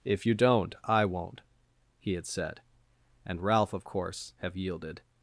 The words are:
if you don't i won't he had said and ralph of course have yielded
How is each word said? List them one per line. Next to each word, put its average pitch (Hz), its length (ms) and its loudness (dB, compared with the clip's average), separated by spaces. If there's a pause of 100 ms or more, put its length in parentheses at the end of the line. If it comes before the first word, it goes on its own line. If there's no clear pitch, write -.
if 101 220 -2
you 117 80 6
don't 110 400 4 (100)
i 110 220 4
won't 87 360 -6 (580)
he 101 140 -4
had 85 120 -6
said 78 360 -8 (640)
and 87 160 -6
ralph 107 320 2
of 95 120 -8
course - 560 -6
have 90 160 -8
yielded 87 460 -6 (220)